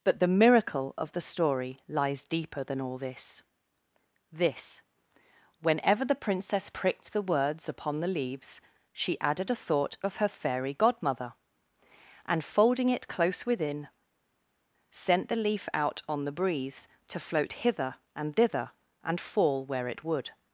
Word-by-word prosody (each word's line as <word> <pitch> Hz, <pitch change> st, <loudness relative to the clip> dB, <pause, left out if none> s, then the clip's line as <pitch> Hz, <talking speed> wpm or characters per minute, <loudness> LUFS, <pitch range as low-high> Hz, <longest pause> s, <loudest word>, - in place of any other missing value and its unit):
But -, -, +3 dB
the 180 Hz, -, +5 dB
miracle 195 Hz, -, +6 dB
of 160 Hz, -, -4 dB
the 175 Hz, -, -3 dB
story 135 Hz, -7 st, +1 dB
lies 140 Hz, -2 st, -1 dB
deeper 165 Hz, -3 st, -4 dB
than 135 Hz, 0 st, -4 dB
all 130 Hz, -1 st, -5 dB
this 130 Hz, -1 st, -6 dB, 0.9 s
this. -, -, -1 dB, 0.8 s
Whenever 165 Hz, +9 st, +3 dB
the 280 Hz, +1 st, 0 dB
Princess 195 Hz, -1 st, 0 dB
pricked 185 Hz, +2 st, -2 dB
the 210 Hz, -, +1 dB
words 155 Hz, -4 st, 0 dB
upon 150 Hz, 0 st, -4 dB
the 175 Hz, -, -2 dB
leaves 135 Hz, -7 st, -3 dB, 0.3 s
she -, -, -1 dB
added 150 Hz, -, 0 dB
a 245 Hz, -, -1 dB
thought 145 Hz, -1 st, 0 dB
of 195 Hz, -, -2 dB
her 210 Hz, -, +3 dB
Fairy 130 Hz, -7 st, -3 dB
Godmother, 140 Hz, -, +1 dB, 0.9 s
and 160 Hz, -3 st, +1 dB
folding 250 Hz, -, +4 dB
it 250 Hz, -, -1 dB
close 180 Hz, +4 st, +1 dB
within, 150 Hz, -11 st, -2 dB, 1.0 s
sent 180 Hz, 0 st, +3 dB
the 235 Hz, -, 0 dB
leaf 210 Hz, -2 st, -1 dB
out 150 Hz, -1 st, 0 dB
on 145 Hz, -2 st, -2 dB
the 145 Hz, +3 st, -5 dB
breeze 145 Hz, -8 st, -1 dB, 0.2 s
to -, -, -5 dB
float -, -, -2 dB
hither 135 Hz, -, +1 dB, 0.2 s
and 150 Hz, 0 st, -5 dB
thither 230 Hz, 0 st, +3 dB, 0.3 s
and 165 Hz, +1 st, -2 dB
fall 135 Hz, -10 st, +1 dB
where 130 Hz, -2 st, -3 dB
it 120 Hz, -, -7 dB
would. 165 Hz, -1 st, -2 dB
155 Hz, 150 wpm, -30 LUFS, 140-200 Hz, 1.0 s, miracle